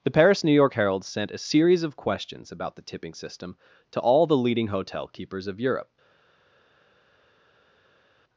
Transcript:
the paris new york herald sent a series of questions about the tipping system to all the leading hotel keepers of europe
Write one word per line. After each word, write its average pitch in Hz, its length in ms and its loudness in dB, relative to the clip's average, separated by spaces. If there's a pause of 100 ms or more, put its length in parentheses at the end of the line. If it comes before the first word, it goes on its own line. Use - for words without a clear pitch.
the 131 80 -2
paris 175 320 4
new 151 100 4
york 139 200 6
herald 98 320 -2
sent 104 240 -6
a - 80 -12
series 165 460 2
of 156 120 -8
questions - 560 -8
about 87 240 -10
the - 60 -20
tipping 85 320 -14
system 90 420 -16 (360)
to - 80 -4
all 135 260 4
the 156 120 2
leading 117 300 0
hotel 95 400 -6
keepers 95 380 -12
of 95 140 -10
europe 120 320 -4 (2500)